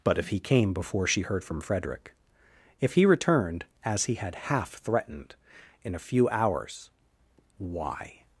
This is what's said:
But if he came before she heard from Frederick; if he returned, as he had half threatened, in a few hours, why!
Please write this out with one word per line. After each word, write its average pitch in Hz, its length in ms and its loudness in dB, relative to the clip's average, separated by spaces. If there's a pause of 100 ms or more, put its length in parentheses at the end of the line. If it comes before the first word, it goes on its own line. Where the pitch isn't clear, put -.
But 85 140 4
if 80 120 -4
he 101 100 -2
came 110 340 2
before 92 340 -2
she - 140 0
heard 92 220 -4
from 80 180 -8
Frederick; 78 520 -6 (680)
if 131 140 0
he 185 120 6
returned, 127 600 4 (200)
as 107 200 0
he 117 100 -2
had 92 200 -8
half 123 380 -2
threatened, 90 600 -4 (480)
in 87 120 -6
a 85 40 -8
few 123 300 2
hours, 104 600 -2 (680)
why! 85 680 -8 (160)